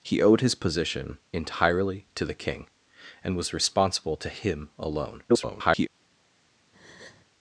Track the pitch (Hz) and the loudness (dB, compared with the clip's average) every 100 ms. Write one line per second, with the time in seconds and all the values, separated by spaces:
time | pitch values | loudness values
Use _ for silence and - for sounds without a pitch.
0 | - - 101 110 127 - 95 78 78 69 | -2 4 6 6 4 0 -2 -2 -2 -4
1 | 69 71 _ 87 78 - 85 87 98 95 | -8 -12 _ -8 -6 2 2 4 0 -4
2 | _ - 80 - - - - _ _ - | _ -6 -6 -4 -8 -8 -14 _ _ -20
3 | - - - 90 85 - - - 95 - | -20 -10 -6 -4 -4 -4 0 2 2 0
4 | 80 76 85 - 104 76 76 - 82 76 | -6 -6 -8 -4 -4 -4 -10 -8 -6 -4
5 | 87 - - - 113 101 - 82 - _ | -6 -10 2 2 2 -2 0 2 0 _
6 | _ _ _ _ _ _ _ _ - - | _ _ _ _ _ _ _ _ -20 -20
7 | - - _ _ | -20 -20 _ _